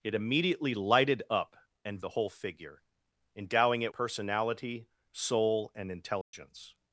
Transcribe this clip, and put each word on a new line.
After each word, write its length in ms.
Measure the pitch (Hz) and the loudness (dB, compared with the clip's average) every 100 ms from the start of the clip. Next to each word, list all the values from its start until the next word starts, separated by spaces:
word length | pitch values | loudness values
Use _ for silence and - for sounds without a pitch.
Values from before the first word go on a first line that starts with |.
It 120 | 110 | -2
immediately 580 | 104 110 143 180 165 143 | -2 2 2 2 0 0
lighted 500 | 107 98 123 135 123 - | 0 6 6 6 2 0
up 260 | 104 - - _ _ | 0 0 -10 _ _
and 140 | 107 101 | -10 -8
the 80 | 95 | -4
whole 220 | 123 104 | -2 -4
figure, 520 | - 101 85 78 71 _ _ _ _ _ 107 | -4 -10 -10 -16 -18 _ _ _ _ _ -14
endowing 460 | 98 117 120 120 | 0 4 4 2
it 120 | 117 | -2
personality, 960 | - 120 - 101 104 113 113 120 120 113 _ _ | -2 -4 -4 -2 0 0 -2 -6 -10 -12 _ _
soul, 580 | - - 117 110 110 104 | -8 0 2 4 2 -2
and 180 | 107 95 | -8 -8
intelligence. 840 | 90 - 101 - - 71 - - _ _ | -8 -6 -6 -6 -16 -20 -20 -20 _ _